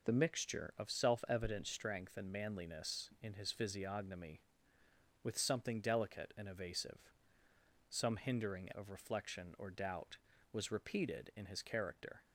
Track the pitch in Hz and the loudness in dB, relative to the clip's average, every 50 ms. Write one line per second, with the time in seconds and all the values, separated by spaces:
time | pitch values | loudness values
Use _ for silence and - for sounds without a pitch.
0 | _ - 117 127 160 165 - - - - - - 76 - - - 107 - - - | _ 6 8 8 6 6 4 -2 -2 -2 -2 -4 -4 -6 -6 -6 -6 -4 0 6
1 | - 123 120 117 - - 123 117 110 107 107 101 - - - - - 110 101 92 | 6 6 6 6 4 0 2 2 2 0 0 0 -2 -4 -6 -2 0 -2 0 -2
2 | 92 90 - - 98 95 95 101 104 107 104 92 87 82 82 78 78 - - - | -4 -6 -8 -6 -6 -4 -2 -2 -2 -2 -2 -2 -4 -4 -6 -4 -4 -4 -4 -4
3 | - - - - - 110 101 98 101 - - - 117 101 98 101 95 95 98 104 | -6 -10 -12 -10 -8 -8 -6 -4 -4 -6 0 0 0 0 0 -2 -2 -2 -2 -2
4 | 98 95 95 90 87 78 78 - _ _ _ _ _ - _ _ - - - - | -2 -4 -6 -6 -6 -8 -10 -12 _ _ _ _ _ -20 _ _ -20 -20 -20 -20
5 | - _ _ _ - 120 - - - - 139 120 - 127 117 110 101 117 117 117 | -20 _ _ _ -2 -2 2 2 4 4 4 2 2 0 0 2 4 6 6 6
6 | 107 95 - - 80 - - - 104 98 92 92 92 90 90 - - - - - | 6 2 -2 -8 -8 -8 -6 -8 -6 -6 -4 -4 -4 -2 -2 -2 -2 -4 -8 -12
7 | - - - _ _ _ _ - - - - - - - _ - _ _ - - | -18 -20 -20 _ _ _ _ -20 -20 -20 -20 -20 -20 -20 _ -20 _ _ -2 2
8 | - 117 113 101 - 139 123 117 107 101 95 92 95 - - 104 101 101 98 - | 2 2 2 2 2 2 2 2 2 0 -2 -2 -6 -8 -8 -8 -8 -8 -10 -12
9 | - - 113 104 - - - 98 90 87 - - - 95 90 - 98 95 92 82 | -4 -2 -2 -2 0 -4 -8 -6 -8 -8 -8 -8 -8 -8 -4 -2 -2 -2 -2 -4
10 | - - - - _ _ - - - _ - 110 101 - 110 104 - - - 208 | -6 -8 -14 -20 _ _ -20 -20 -20 _ -4 -4 0 0 -2 -2 -2 0 2 2
11 | 175 123 - - - - _ 107 101 95 101 - - - - 113 85 80 - _ | 2 2 0 -6 -8 -10 _ -10 -8 -6 -6 -8 -4 0 0 0 0 0 -4 _
12 | - - - - - _ | -10 -10 -10 -14 -18 _